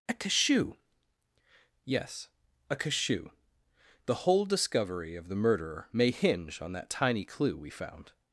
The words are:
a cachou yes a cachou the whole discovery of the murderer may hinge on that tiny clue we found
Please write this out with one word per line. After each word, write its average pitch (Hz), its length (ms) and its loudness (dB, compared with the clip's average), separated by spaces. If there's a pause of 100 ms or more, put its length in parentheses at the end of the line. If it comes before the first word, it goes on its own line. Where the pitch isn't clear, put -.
a 240 40 -2
cachou - 640 2 (1080)
yes - 440 -4 (400)
a 143 60 0
cachou - 560 -2 (720)
the 123 100 2
whole 190 300 4
discovery 92 720 -2
of 82 120 -10
the 95 80 -4
murderer 87 560 2
may 120 200 4
hinge 90 500 0
on 90 120 -6
that - 160 -8
tiny 120 360 0
clue 120 320 -2
we 73 120 -12
found - 440 -12 (200)